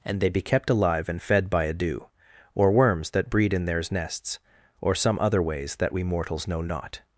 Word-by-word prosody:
And 100 0 -4
they 95 - +3
be 95 +1 -1
kept 135 +4 0
alive 90 -9 +2
and 85 0 -5
fed 100 -2 +2
by 85 -4 +2
a 80 - -2
dew; 85 -1 -4 0.5
or 100 -1 +5
worms 105 -9 +4
that 95 +4 0
breed 105 -3 +2
in 90 -2 0
theirs 85 0 -2
nests; 90 -5 -4 0.4
or - - +1
some - - +2
other 105 -3 +3
ways 75 -4 -4
that - - -2
we 90 -1 -2
mortals 85 -3 -4
know 85 -3 -3
not. 85 -1 -7
90 Hz, 215 wpm, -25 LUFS, 85-100 Hz, 0.5 s, or